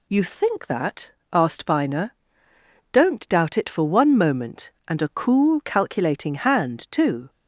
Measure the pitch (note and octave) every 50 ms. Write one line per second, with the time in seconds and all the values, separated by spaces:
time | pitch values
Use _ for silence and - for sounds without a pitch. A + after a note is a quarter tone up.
0 | _ _ G3 G3+ F#3 - - - G4+ A#4 A4+ - - - C3 A#2+ C#3 F3+ _ -
1 | - - _ _ _ _ - F3 E3 D#3+ - - - - D#3+ D3 C#3+ C#3 C#3 D3+
2 | F#3+ A#3 _ _ _ _ _ _ _ _ _ _ _ _ _ _ _ _ - B3
3 | D#4+ F#4+ C#4+ G#3+ - _ G3 E3+ E3 D#3 - - - - - - D#3 D3+ E3+ A3+
4 | C#4+ D4+ C#4+ A3+ F3 D#3 C3+ B2+ A#2+ A#2 - - - - _ _ _ - E3 D3+
5 | D#3 D3 _ - - B3 B3 C4+ C#4+ D#4 D#4+ D4 _ - - G3 G3 - - G#3+
6 | F3+ D#3+ C#3+ - - D#3 C#3+ C#3+ - B3 C#4 A3+ D3 B2 A#2+ A2+ - _ - -
7 | D#4+ C4 C#3 A#2 B2+ C3+ _ _ _